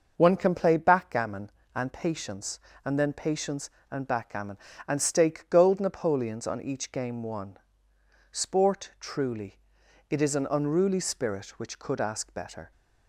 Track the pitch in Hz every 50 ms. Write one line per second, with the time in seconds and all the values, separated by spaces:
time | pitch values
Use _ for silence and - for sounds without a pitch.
0 | _ _ _ - 165 175 190 185 - 190 175 - - 170 160 160 160 - 180 185
1 | - _ - 120 117 107 101 98 104 - _ _ _ _ _ 120 127 131 - -
2 | - 170 160 - - - 101 95 - - - - _ - - - _ 131 139 143
3 | 147 147 143 - - 160 156 151 - - 143 143 - - _ _ _ _ 135 135
4 | 135 - 131 117 113 _ - 104 101 101 98 _ - - - - - - 143 143
5 | - - - 180 165 160 160 - - _ - 170 180 190 196 190 196 190 - -
6 | - 170 147 135 120 113 110 113 - - 92 120 - 135 139 131 - - - 139
7 | 127 120 120 120 113 110 110 104 98 101 95 - _ _ _ _ _ _ _ _
8 | _ _ _ _ _ _ - - - _ - 190 190 196 196 _ - - _ _
9 | - - - 151 139 127 117 107 104 98 _ _ _ _ _ _ _ _ _ _
10 | _ _ 160 139 151 143 139 143 135 - 143 147 147 147 151 175 190 196 190 190
11 | - - - _ 131 110 98 98 98 - - _ 117 - - _ - - 139 117
12 | 117 107 110 - - - _ 101 87 - - - 82 - _ _ _ _ _ _
13 | _